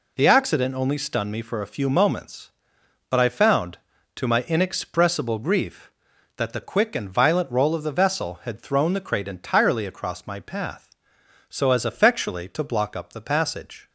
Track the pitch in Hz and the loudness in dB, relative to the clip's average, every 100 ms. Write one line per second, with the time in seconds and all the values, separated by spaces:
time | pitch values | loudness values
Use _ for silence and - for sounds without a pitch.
0 | _ - 147 254 262 139 127 131 131 147 | _ 0 6 6 4 0 0 0 -2 -2
1 | - 117 104 110 113 113 101 - 135 143 | -2 -4 -2 -6 -6 -6 -6 -4 0 2
2 | 202 110 - - - _ _ _ _ _ | 2 0 -8 -20 -20 _ _ _ _ _
3 | _ 123 123 - 214 147 90 - _ _ | _ 2 2 4 4 4 -2 -12 _ _
4 | _ - 123 117 - 165 185 - - - | _ -6 0 0 2 0 0 -2 -4 2
5 | 170 - 120 110 127 196 92 - - _ | 2 0 -2 -4 0 -2 -2 -10 -20 _
6 | _ _ _ - 113 117 - 196 226 131 | _ _ _ -6 -4 -4 -2 0 0 -2
7 | 101 92 135 175 151 123 147 160 151 139 | -2 2 2 2 0 2 2 0 -2 0
8 | 196 - 87 87 - 101 - 139 160 190 | 0 0 -8 -6 -8 -10 -2 0 0 -2
9 | 190 110 98 92 - 190 226 120 101 - | -2 -4 -4 -10 0 2 2 0 -4 -6
10 | 95 90 - 101 - 196 143 - _ _ | -6 -6 -10 -12 -8 -8 -8 -10 _ _
11 | _ _ _ _ _ - 135 127 117 - | _ _ _ _ _ -2 2 2 0 4
12 | 220 240 - 90 90 - - 110 104 92 | 4 4 -6 -6 -8 -8 -2 -2 -2 -4
13 | - 110 - 151 156 123 120 - - | -10 -14 -2 -2 -2 -6 -14 -20 -20